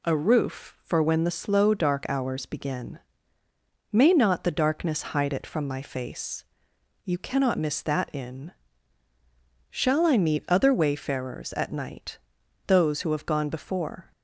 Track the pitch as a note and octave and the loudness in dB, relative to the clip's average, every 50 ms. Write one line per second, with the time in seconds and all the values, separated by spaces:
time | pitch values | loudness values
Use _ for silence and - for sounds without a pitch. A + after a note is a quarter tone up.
0 | - E3+ E3 D3 D3+ F#3+ B3 A3+ - E3 - - - - _ _ _ _ - D#3+ | 0 0 0 2 4 4 4 4 4 0 -6 -12 -18 -20 _ _ _ _ 0 2
1 | D#3 D#3 D#3+ D#3+ E3 E3+ - - - - G3+ G3+ G3+ G#3+ G#3+ G#3 E3 D3 C#3 C#3 | 4 4 2 2 2 0 -2 -4 -2 0 2 4 4 4 2 2 2 0 0 0
2 | - - C#3+ C3+ B2+ C3 C3 B2+ - _ - D#3+ - C#3 C3 B2+ A#2+ B2 - D#3 | -2 -4 -4 -2 -2 -4 -6 -6 -6 _ -10 -6 -6 -6 -6 -4 -6 -10 -12 -14
3 | _ _ _ _ _ _ _ _ _ _ _ _ _ _ _ _ _ _ - G#3 | _ _ _ _ _ _ _ _ _ _ _ _ _ _ _ _ _ _ 4 6
4 | C4 E4 F#4+ D#4 A#3 G3 F3+ - - F#3 D3+ - D#3 D#3 D#3 - - D#3+ D#3 - | 6 8 6 6 6 4 2 2 0 -2 0 2 2 2 0 0 -4 -4 -4 -4
5 | - - - D3 C#3+ C#3 C#3+ - - - - D#3+ D3 C#3 C3 C3 C3 - - C3 | -6 -4 -2 -2 0 0 -2 -6 -8 -6 -6 -6 -4 -4 -6 -8 -10 -8 -8 -8
6 | B2 B2 - - - - - - _ _ _ _ _ _ _ _ _ _ _ _ | -8 -8 -10 -10 -10 -10 -12 -12 _ _ _ _ _ _ _ _ _ _ _ _
7 | _ F#3 F3 F3+ - - - C4+ C#4 B3+ - - D#3 D3+ - - - D#3+ D3 E3+ | _ -4 -4 -4 -4 -4 0 0 2 2 0 0 -2 -4 -4 -4 -4 -2 -2 -2
8 | - - - C#3 B2+ B2 B2+ C3 C3+ E3+ _ _ _ _ _ _ _ _ _ _ | -2 -4 -6 -8 -8 -8 -10 -12 -12 -14 _ _ _ _ _ _ _ _ _ _
9 | _ _ _ _ _ _ _ _ _ _ _ _ _ _ - - - B3+ C4+ D#4 | _ _ _ _ _ _ _ _ _ _ _ _ _ _ -8 -2 0 0 2 4
10 | F4 E4 C#4 G#3+ F3 D#3+ D3+ D3 - - F3 F#3+ C4 C4+ C4+ G3 D#3+ D3 C#3+ - | 4 4 4 4 4 2 0 -2 0 0 2 4 4 4 4 4 2 0 0 -2
11 | - - C#3 C3 C3 C3 B2 - - - - - C#3 - - D3 C3+ A#2+ - - | -4 -4 -4 -4 -4 -6 -10 -10 -12 -8 -6 -6 -4 -4 -4 -6 -6 -8 -10 -12
12 | _ - - - _ _ _ _ _ _ _ _ _ - F#3+ F#3 E3+ D3+ D3+ - | _ -16 -16 -16 _ _ _ _ _ _ _ _ _ 2 4 4 4 2 0 -2
13 | - E3 D3+ D3+ - - D#3 D3+ D3 D3 D3 D3+ - - F#3+ F#3 E3 - - - | -2 -4 -4 -4 -2 -2 -2 -2 -2 -2 -4 -6 -6 -6 -4 -4 -4 -6 -8 -12
14 | - _ _ _ | -18 _ _ _